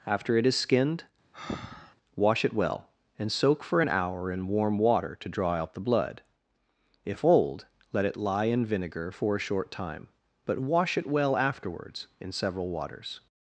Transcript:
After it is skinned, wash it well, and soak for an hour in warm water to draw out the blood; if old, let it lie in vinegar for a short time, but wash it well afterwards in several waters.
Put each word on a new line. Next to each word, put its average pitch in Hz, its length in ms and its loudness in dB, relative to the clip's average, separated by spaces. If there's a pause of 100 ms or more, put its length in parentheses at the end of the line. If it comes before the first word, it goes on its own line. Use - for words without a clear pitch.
After 104 300 0
it 113 120 4
is 131 80 4
skinned, 143 480 2 (1120)
wash 107 280 4
it - 100 2
well, - 360 0 (300)
and 107 120 -2
soak 147 320 4
for 170 180 2
an 160 100 4
hour 90 420 0
in 92 160 -4
warm 104 320 0
water 107 380 2
to - 120 -10
draw 87 260 0
out 82 200 -4
the 95 60 -8
blood; 107 400 0 (840)
if 98 200 -6
old, 98 420 4 (240)
let 101 140 0
it 98 100 0
lie 104 300 0
in 117 200 2
vinegar 90 460 -4
for 104 240 -2
a 101 100 -4
short - 280 -4
time, 80 340 -10 (380)
but 104 140 -2
wash 165 380 0
it 180 100 -4
well 143 280 0
afterwards - 720 -4 (140)
in 95 100 -8
several 92 380 -4
waters. - 500 -8 (240)